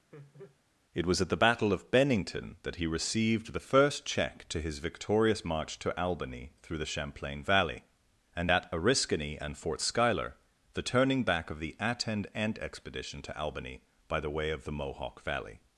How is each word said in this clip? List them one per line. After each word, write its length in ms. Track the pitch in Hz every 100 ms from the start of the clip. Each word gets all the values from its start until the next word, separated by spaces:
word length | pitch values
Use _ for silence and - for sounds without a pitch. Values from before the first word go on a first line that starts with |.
| _ 151 143 143 131 _ _ _ _
It 120 | - 85
was 140 | 90
at 80 | 85
the 80 | 87
battle 360 | 113 117 107
of 180 | 90 -
Bennington 680 | 123 143 113 80 - 55 -
that 140 | 71 -
he 100 | 82
received 680 | 80 - 113 110 113 -
the 140 | 80 -
first 380 | 135 143 139 -
check 420 | - 82 - -
to 100 | 85
his 180 | 80 73
victorious 680 | 82 - - 107 113 104
march 360 | 87 80 73 -
to 200 | - -
Albany 520 | 90 82 69 62 62 _
through 160 | - 78
the 160 | 78
Champlain 500 | - 73 - 71 71
Valley, 400 | 71 98 85 60 _ _ _ _ _ -
and 160 | 87
at 200 | 90 -
Oriskany 680 | 85 95 135 - 87 73 76
and 160 | 76 78
Fort 240 | 85 73
Schuyler, 560 | - - 120 92 60 - _ _ _
the 80 | -
turning 420 | - 123 135 131
back 260 | 98 85 -
of 100 | 78
the 160 | 80 -
attend 480 | 107 120 - 107 95
ant 240 | 107 110 -
expedition 640 | 76 - - 65 - 71
to 160 | 69 -
Albany 440 | 76 67 64 64 _ _ _
by 100 | 80
the 100 | 76
way 200 | 76 78
of 160 | 76 78
the 60 |
Mohawk 520 | 73 69 62 64 -
Valley. 360 | - 69 53 52 _